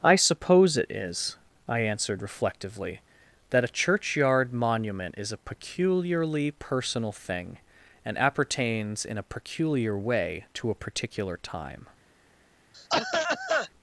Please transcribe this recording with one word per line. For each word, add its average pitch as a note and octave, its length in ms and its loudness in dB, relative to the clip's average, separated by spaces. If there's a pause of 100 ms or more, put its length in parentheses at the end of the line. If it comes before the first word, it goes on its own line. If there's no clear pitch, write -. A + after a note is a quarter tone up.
"I E3+ 120 10
suppose F3+ 600 6
it - 120 0
is," F#2 460 -6 (320)
I A#2 140 0
answered G#2 420 -2
reflectively, G2 800 -6 (480)
"that B2 160 4
a - 100 -8
churchyard C3 760 2
monument A2 640 -2
is G#2 160 -6
a G#2 40 -8
peculiarly E3+ 1120 0
personal B2 600 -2
thing F#2 460 -8 (480)
and A2+ 120 -6
appertains A#2 840 0
in A2 140 -6
a G2+ 60 -6
peculiar B2 760 -2
way G2 540 0
to - 180 -2
a G2+ 40 0
particular G2 600 -6
time. - 540 -10 (1900)